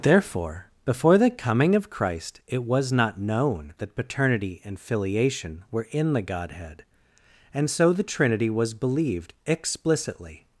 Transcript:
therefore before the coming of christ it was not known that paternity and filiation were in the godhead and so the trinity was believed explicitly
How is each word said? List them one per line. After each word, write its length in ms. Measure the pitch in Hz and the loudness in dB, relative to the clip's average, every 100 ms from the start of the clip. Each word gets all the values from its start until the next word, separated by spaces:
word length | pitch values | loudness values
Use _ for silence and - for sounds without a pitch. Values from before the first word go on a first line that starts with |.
therefore 680 | - 190 - 92 82 82 - _ | 8 6 4 -6 -6 -10 -18 _
before 360 | - 127 156 196 | -4 2 6 6
the 100 | 247 | 6
coming 460 | 247 131 113 156 | 2 0 2 4
of 160 | 208 196 | 2 -2
christ 500 | - 98 82 - - - | -4 -2 -2 -10 -18 -6
it 160 | 127 | -6
was 280 | 120 127 131 | 0 0 2
not 280 | 127 113 95 | 2 2 0
known 540 | 101 110 143 90 73 - | -2 0 0 -2 -10 -12
that 180 | 104 | -10
paternity 640 | - 123 - 135 117 98 90 | -8 -8 -2 0 0 -2 -8
and 160 | 104 98 | -12 -14
filiation 840 | - 113 98 104 135 131 85 80 - | -4 -4 -2 0 0 -2 -10 -14 -8
were 180 | 113 113 | -8 -4
in 220 | 147 156 | -2 0
the 100 | 135 | -2
godhead 600 | 92 90 87 78 80 76 - _ _ _ _ _ _ | -2 -6 -8 -12 -16 -16 -20 _ _ _ _ _ _
and 160 | 139 147 | -4 -4
so 240 | - 170 | 2 2
the 80 | 180 | 2
trinity 480 | 202 - 131 110 113 | -4 0 2 2 0
was 240 | 110 113 | 0 -2
believed 600 | 113 127 139 151 87 85 _ | -2 -2 0 -2 -4 -8 _
explicitly 1040 | - 165 - - 160 151 - - 85 80 _ _ | -4 -4 -4 -4 0 0 -2 -12 -16 -20 _ _